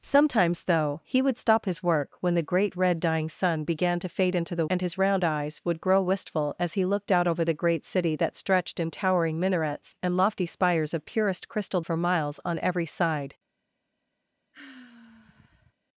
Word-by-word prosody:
Sometimes, 235 - +3
though, 155 -3 0
he 260 - +1
would 265 -3 +1
stop 225 -2 +3
his 180 -3 -2
work 160 -5 0
when 180 -1 +1
the 170 - +2
great 185 +5 0
red 180 -2 +2
dying 160 -1 0
sun 160 -1 0
began 175 +2 0
to 185 - -5
fade 185 +1 0
into 175 -1 -1
the 165 -1 0
and 185 0 0
his 180 0 -3
round 195 -1 +2
eyes 150 -1 -2
would 170 -2 -2
grow 190 +1 +3
wistful 180 -5 -1
as 175 -2 -1
he 190 -2 +1
looked 200 +2 -2
out 175 -1 +4
over 170 -1 +1
the 165 - +2
great 170 0 -1
city 170 -4 0
that - - -1
stretched 185 -3 0
in 165 -1 -2
towering 170 -4 0
minarets 165 -6 -2
and 180 0 0
lofty 190 -1 +2
spires 170 -3 0
of 160 -2 -4
purest 205 -4 -1
crystal 200 -4 -2
for 165 0 -3
miles 165 -4 0
on 170 -2 -2
every 175 -2 -1
side. 150 -3 -2
175 Hz, 185 wpm, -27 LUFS, 165-185 Hz, -, out